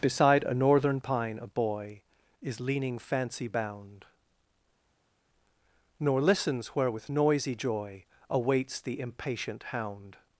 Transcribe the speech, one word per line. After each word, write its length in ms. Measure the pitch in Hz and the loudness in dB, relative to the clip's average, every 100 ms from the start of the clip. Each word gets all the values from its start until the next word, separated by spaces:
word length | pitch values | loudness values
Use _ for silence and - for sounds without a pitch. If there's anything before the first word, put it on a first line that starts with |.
Beside 420 | 135 - 143 139 | 0 6 6 6
a 100 | - | 4
northern 440 | 127 135 143 143 135 | 4 6 6 4 0
pine 380 | 135 127 113 110 | -2 -2 -2 -6
a 60 | |
boy 560 | 113 - 113 104 104 104 _ _ _ _ | -6 -2 -2 -2 -8 -14 _ _ _ _
Is 180 | 170 117 | -10 -6
leaning 380 | 127 139 131 120 | -4 -2 -4 -6
fancy 500 | - 135 123 - 120 | -4 -2 -2 -6 -4
bound. 580 | 113 107 104 101 101 - _ _ _ _ _ _ _ _ _ _ _ _ _ _ _ _ _ _ _ | -4 -4 -8 -16 -20 -20 _ _ _ _ _ _ _ _ _ _ _ _ _ _ _ _ _ _ _
Nor 200 | 147 131 | 0 4
listens 480 | 151 202 - 127 113 | 4 2 0 -4 -4
where 220 | 143 131 | -2 0
with 220 | 110 - | -2 -4
noisy 460 | 143 147 147 139 117 | 2 2 2 0 -4
joy 480 | 131 107 104 98 _ _ _ | -2 -2 -4 -12 _ _ _
Awaits 500 | 131 120 131 131 - | 0 2 0 0 -8
the 180 | - 123 | -8 -6
impatient 680 | 123 117 143 117 - 107 - | -8 -8 -8 -6 -6 -8 -6
hound. 440 | 123 107 101 101 - _ | -6 -6 -8 -16 -20 _